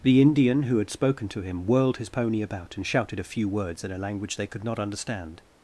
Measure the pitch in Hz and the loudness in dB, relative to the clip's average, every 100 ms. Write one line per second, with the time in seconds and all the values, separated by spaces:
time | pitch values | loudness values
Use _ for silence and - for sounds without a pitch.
0 | 131 131 139 147 123 135 127 117 104 - | 6 8 8 6 4 4 2 0 0 0
1 | 131 135 101 104 92 90 92 127 131 123 | 0 0 -6 -6 -6 -4 2 4 2 -2
2 | 110 - 117 110 107 98 87 - 95 135 | -6 -4 -2 -2 -4 -8 -10 -8 -2 -2
3 | 107 98 95 - 104 104 92 85 98 92 | -2 -8 -6 -2 -2 0 -4 -6 -8 -6
4 | 98 101 101 - 101 107 113 110 104 101 | -6 -6 -6 -6 -8 -6 -6 -4 -4 -6
5 | - 104 82 82 _ _ | -6 -8 -8 -14 _ _